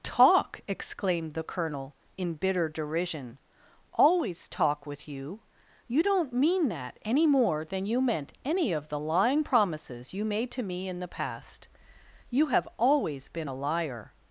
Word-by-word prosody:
"Talk!" - - +5
exclaimed 175 -5 -2
the 160 - -2
Colonel, 150 -5 -5 0.2
in 180 -3 -2
bitter 175 0 0
derision; 155 -4 -3 0.6
"always 300 - +3
talk 150 -1 0
with 145 +1 -9
you. 145 +8 -8 0.4
You 265 +7 +3
don't 360 -8 +1
mean 305 +4 +3
that 125 -9 -7
any 270 +9 +3
more 235 - +3
than 190 +3 -4
you 230 +5 +1
meant 225 - 0
any 315 - +1
of 150 -1 -3
the 150 -1 -3
lying 195 - +2
promises 155 - 0
you 205 +2 -2
made 220 +3 -1
to 250 - -3
me 185 -2 -4
in 180 -1 -5
the 180 -1 -7
past. - - -7 0.6
You 280 +6 +3
have - - +2
always 240 - +2
been 160 -4 -5
a 135 - -5
liar! 140 -4 -3
180 Hz, 160 wpm, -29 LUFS, 150-245 Hz, 0.6 s, Talk